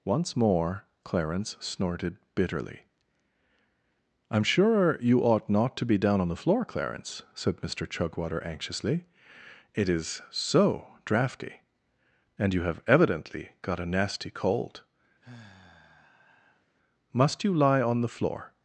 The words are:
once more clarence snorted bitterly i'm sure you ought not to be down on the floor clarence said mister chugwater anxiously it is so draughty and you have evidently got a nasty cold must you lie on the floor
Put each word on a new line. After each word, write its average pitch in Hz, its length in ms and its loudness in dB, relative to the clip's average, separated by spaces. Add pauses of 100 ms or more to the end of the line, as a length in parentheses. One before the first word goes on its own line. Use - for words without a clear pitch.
once 131 320 -2
more 95 480 2 (200)
clarence 87 560 -4
snorted 87 580 -4 (160)
bitterly 80 520 -2 (1500)
i'm 107 120 4
sure 190 560 4
you 120 200 4
ought 113 280 2
not 107 300 2
to - 80 -2
be 110 140 2
down 101 200 4
on 90 80 0
the 85 140 -4
floor 208 240 2
clarence - 600 -8 (100)
said - 280 -2
mister - 220 -8
chugwater 82 580 -4
anxiously 98 640 -4 (680)
it 95 160 0
is 82 400 -2
so - 580 0 (160)
draughty - 560 -2 (800)
and 98 160 2
you 87 80 2
have 85 240 -4
evidently 87 640 2 (100)
got 92 180 -6
a 90 60 -6
nasty 95 460 -2
cold - 540 -4 (2250)
must 131 300 2
you 202 100 2
lie 139 300 4
on 120 180 0
the 117 140 -4
floor - 380 -4 (120)